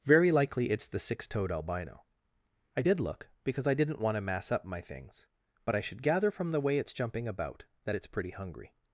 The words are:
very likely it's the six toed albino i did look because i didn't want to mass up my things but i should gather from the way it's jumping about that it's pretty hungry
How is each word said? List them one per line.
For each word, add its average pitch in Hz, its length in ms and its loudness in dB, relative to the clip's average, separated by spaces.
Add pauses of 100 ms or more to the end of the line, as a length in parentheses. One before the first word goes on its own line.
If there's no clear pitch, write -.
very 165 280 8
likely 143 380 2
it's 107 180 -2
the 101 120 -4
six - 280 -4
toed 95 240 -2
albino 87 520 -4 (720)
i 131 60 2
did 175 200 4
look 80 280 -4 (160)
because 131 220 -2
i 139 80 4
didn't 151 260 2
want 110 160 2
to 107 40 0
mass 95 320 -2
up 120 120 0
my 90 160 -6
things - 460 -14 (400)
but 110 80 0
i 104 80 0
should - 200 -8
gather 190 280 2
from 170 220 -4
the 156 80 2
way 139 180 2
it's - 160 -4
jumping 117 340 -4
about 85 360 -6 (200)
that 104 120 0
it's - 120 -6
pretty 90 240 -4
hungry 87 440 -10 (180)